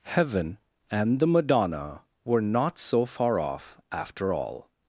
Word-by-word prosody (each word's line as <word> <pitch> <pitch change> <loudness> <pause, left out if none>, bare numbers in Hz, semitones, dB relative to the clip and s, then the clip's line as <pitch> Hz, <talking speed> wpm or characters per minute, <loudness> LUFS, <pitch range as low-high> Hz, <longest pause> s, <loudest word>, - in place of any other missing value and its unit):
Heaven 100 - 0 0.3
and 110 +5 +1
the 160 - +5
Madonna 85 - +2 0.2
were 120 -1 +2
not 120 +10 0
so 120 0 +2
far 120 -1 0
off - - -6
after 95 -1 -3
all. - - -6
115 Hz, 135 wpm, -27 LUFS, 95-130 Hz, 0.3 s, the